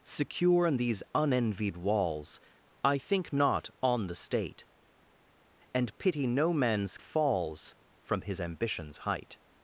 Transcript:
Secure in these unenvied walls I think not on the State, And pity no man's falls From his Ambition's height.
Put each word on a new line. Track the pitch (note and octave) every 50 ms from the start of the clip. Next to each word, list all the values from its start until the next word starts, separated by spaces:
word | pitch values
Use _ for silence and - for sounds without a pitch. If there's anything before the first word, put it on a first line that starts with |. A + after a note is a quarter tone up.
| _
Secure | - - - C#3+ - - - F3 F3+ F3 F3 F3
in | E3+ D3
these | A#2+ B2 A#2+ A2 G2 - _ -
unenvied | C#3 D#3 D3 C3 B2+ A#2+ A2 G2+ F#2 G#2+ G2+ E2+
walls | F2 F2 G2+ G#2+ G#2+ F#2 E2+ D#2 D2+ D2 - - - - - - _ _ _ _ _ -
I | C#3 C#3+
think | C#3 - - G3+ F#3+ F3 - -
not | C#3 C#3+ C3+ G#2+ E2 - - _ _ -
on | B2+ B2 A#2+ G2+
the | F2+ E2+
State, | - - - - A2+ F#2+ D2+ - - - _ _ _ _ _ _ _ _ _ _ _ _ _ _ _ _ _ _ _ - _ -
And | B2+ B2 A2+ -
pity | _ - G3 D#3 D3 C#3
no | B2 A#2+ C3+ D#3 E3+
man's | F3 D3+ C3 A#2 A2 G#2 G2+ F#2+ - -
falls | - - - D#3 D#3 C#3 A2+ F#2 E2+ D#2+ D#2 - - - - _ _ _ _ _
From | _ - A2 F#2+ D#2+
his | G#2 F#2+ F#2
Ambition's | F2+ E2+ E2 - A#2 A2 - - D#2+ D2+ D2+ -
height. | - G#2 F#2+ D#2+ - _ - - _ _ _ _